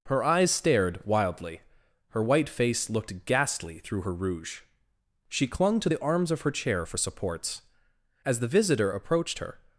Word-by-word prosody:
Her 135 -1 +1
eyes 170 +4 +5
stared 95 - +2
wildly: 90 -6 -1 0.5
her 110 -1 -1
white 145 +5 +3
face 120 -1 0
looked 105 -5 -5
ghastly 125 - 0
through 100 -3 -6
her 95 0 -5
rouge. 90 -2 -6 0.7
She 140 - +1
clung 195 - +2
to 190 - +1
the 160 -3 +1
arms 170 +3 +1
of 160 - -1
her 145 - +1
chair 100 - -1
for - - -10
supports, - - -3 0.6
as 130 -3 +1
the 120 - -1
visitor 140 - +3
approached 165 - -1
her. - - -10
120 Hz, 165 wpm, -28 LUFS, 95-160 Hz, 0.7 s, eyes